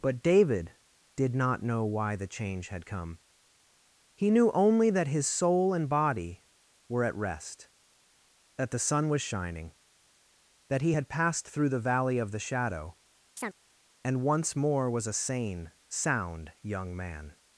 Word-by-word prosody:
But 130 -2 -1
David 170 - +5 0.4
did 130 -2 0
not 125 -3 +1
know 115 -1 -1
why 105 0 -1
the 100 -1 -7
change 95 -2 -7
had 90 -5 -11
come. 85 -4 -9 1.0
He 205 +1 +2
knew 230 0 +7
only 220 +4 +6
that 185 -7 +2
his 145 -1 +1
soul 180 +2 +3
and 160 -5 -1
body 140 - 0 0.4
were 120 0 0
at 115 - -1
rest, 95 -6 -7 0.9
that 130 -3 -3
the 125 - -2
sun 150 +4 +2
was 145 -2 +1
shining, 85 -7 -6 0.9
that 135 0 0
he 165 0 +3
had 150 -5 -1
passed 165 +5 0
through 150 -1 +1
the 130 -2 -1
valley 125 +1 +1
of 115 -4 -2
the 110 - -6
shadow, 105 - -4 1.1
and 130 0 0
once 155 +3 +2
more 140 -3 +1
was 120 -2 -2
a 110 - -4
sane, 100 -9 -3 0.2
sound 80 -3 -2
young 95 -4 -7
man. 80 -5 -11
125 Hz, 155 wpm, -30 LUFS, 95-150 Hz, 1.1 s, knew